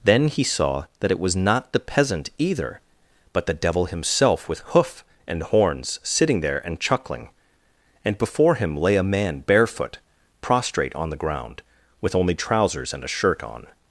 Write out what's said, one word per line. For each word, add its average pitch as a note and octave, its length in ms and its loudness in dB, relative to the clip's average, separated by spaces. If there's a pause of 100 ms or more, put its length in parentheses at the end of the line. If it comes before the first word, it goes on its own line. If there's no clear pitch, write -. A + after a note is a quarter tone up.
Then A#2+ 240 6
he D3 160 0
saw C#2 420 0 (140)
that G2 120 0
it F2 80 0
was F2+ 160 0
not G2+ 380 0
the B2 60 2
peasant A#2 500 -2 (100)
either, C#3+ 420 -4 (520)
but F2+ 120 -2
the - 80 -2
Devil E2+ 320 0
himself E2+ 640 0
with D#2+ 180 -6
hoof - 360 2 (240)
and E2 160 -4
horns, E2+ 600 2
sitting C#3+ 380 0
there C#2+ 240 -2
and F2 140 -6
chuckling, - 500 -4 (720)
and G#2 140 -2
before D3+ 380 2
him E2 200 -2
lay F2 200 2
a F#2+ 80 2
man F#2+ 380 -2
barefoot, G2+ 580 0 (420)
prostrate A#2+ 540 -2
on D#2+ 140 -4
the D2+ 60 -6
ground, C#2 460 -6 (400)
with F#2+ 140 -2
only F2+ 180 4
trousers F2+ 600 0
and C2 100 -10
a B1+ 40 -8
shirt - 360 0
on. A1+ 240 -14 (240)